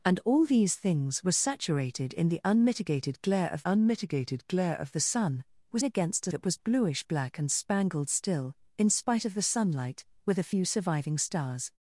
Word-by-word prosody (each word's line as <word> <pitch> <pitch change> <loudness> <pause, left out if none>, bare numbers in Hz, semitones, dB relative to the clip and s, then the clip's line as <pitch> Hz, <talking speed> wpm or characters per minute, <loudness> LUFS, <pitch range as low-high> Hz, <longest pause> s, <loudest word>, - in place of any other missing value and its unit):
And 185 -1 +3
all 285 +8 +5
these 230 - +4
things 140 -8 -1
were 185 - +2
saturated 140 - 0
in 170 0 +1
the 170 - -2
unmitigated 195 - +1
glare 195 -3 +1
of 145 - -8
unmitigated 185 - 0
glare 180 -4 -1
of 140 - -9
the 160 - -3
sun, 150 - +1 0.3
were 230 - -2
against 195 -8 -1
a - - -3
that - - -6
was 180 -4 +1
bluish 225 - 0
black 135 -4 -4
and 145 -2 -2
spangled 185 -6 0
still, 145 -7 -1 0.2
in 210 0 +5
spite 235 +2 +2
of 215 - -5
the 205 - -2
sunlight, 160 - -1 0.2
with 200 -1 +1
a 180 - -2
few 195 -3 0
surviving 160 -6 -1
stars. 130 -7 -3
180 Hz, 180 wpm, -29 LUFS, 145-210 Hz, 0.3 s, all